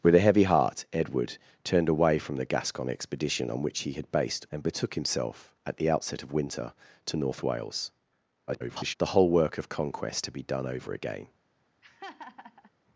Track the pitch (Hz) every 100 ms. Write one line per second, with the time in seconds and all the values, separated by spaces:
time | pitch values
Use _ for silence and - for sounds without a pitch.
0 | 87 87 104 101 92 82 58 - - 82
1 | 67 65 60 - _ _ - 87 82 78
2 | 82 78 - 69 64 65 - - 64 60
3 | - 67 73 - 60 60 71 - 73 69
4 | 71 78 62 - - 76 78 - - -
5 | 71 - 58 - - _ - - 80 78
6 | - - 65 73 71 - 58 _ - _
7 | - 80 69 - 67 60 53 - - _
8 | _ _ _ _ - 60 62 - 67 -
9 | 82 101 90 85 78 - - - 73 -
10 | 57 - - 65 67 67 65 64 50 50
11 | 55 50 - _ _ _ _ _ - _
12 | 381 - 254 - 233 - 214 _ _